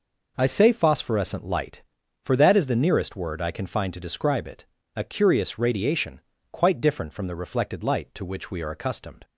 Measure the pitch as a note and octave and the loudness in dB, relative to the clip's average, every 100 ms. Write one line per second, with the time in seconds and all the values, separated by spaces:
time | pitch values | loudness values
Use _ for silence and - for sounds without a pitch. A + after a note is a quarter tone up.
0 | _ _ _ - C3 - A3 A#3 D#3 D3 | _ _ _ -2 0 6 4 6 2 2
1 | - A2 F#2 G2 F#2 E2+ C2+ - _ _ | 0 0 0 -4 -2 -4 -4 -14 _ _
2 | _ _ - C3 D#3 G3+ C3+ A#2 D#3 C3+ | _ _ -2 4 6 6 2 0 2 0
3 | - G2 E2 D#2 F2 - G2 A2 F#2+ F2 | 0 -6 -6 -4 -4 -4 -4 -2 -2 -6
4 | F2 - D3 C3+ D#2 - - _ _ - | -8 -4 -2 -2 -6 -16 -20 _ _ -10
5 | - - G3+ C3 F2+ - A#2+ A2 A2+ E3 | -8 2 4 4 0 0 0 0 -2 -2
6 | - B1+ _ _ _ - F#3 C#3+ D3 - | -6 -10 _ _ _ 0 0 4 0 0
7 | D#2 - F#2 E2+ F2 B2 G#2+ F2+ A2 B2+ | -8 -6 -6 -6 -4 -4 -4 -4 -2 -2
8 | C#2+ - F2+ F#2 - F2+ D#2 D#2 C3 - | -4 -10 -8 -8 -6 -6 -6 -4 -6 -6
9 | D#2+ - - | -10 -18 -20